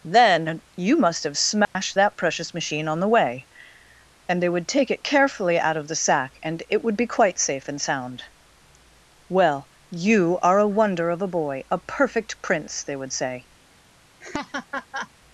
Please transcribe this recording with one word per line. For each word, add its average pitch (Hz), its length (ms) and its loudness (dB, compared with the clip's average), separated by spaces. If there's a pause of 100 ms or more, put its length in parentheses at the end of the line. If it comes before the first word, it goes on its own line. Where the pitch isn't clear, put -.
"Then 165 600 4 (120)
you 202 220 2
must 175 280 2
have 143 120 -4
smashed - 580 0
that 196 200 4
precious 165 400 -4
machine 156 320 -4
on 156 140 -2
the 202 80 0
way!" 143 400 2 (800)
And 180 120 0
they 175 80 2
would 175 200 -2
take 294 220 0
it - 120 -4
carefully 220 560 2
out 156 160 0
of 151 140 -6
the 160 80 -6
sack, 139 460 0
and 160 260 -6
it 208 140 0
would 226 120 0
be 233 120 0
quite 214 320 2
safe 139 280 -4
and 143 140 -8
sound. 127 400 -6 (1040)
"Well, 165 400 2 (220)
you 180 540 2
are 185 160 6
a 208 80 4
wonder 190 420 0
of 170 140 -2
a - 20 -4
boy! 151 460 -4
a 180 80 -2
perfect - 600 -2
prince!" - 420 -4
they 143 120 -8
would 135 160 -10
say. 127 360 -6 (1900)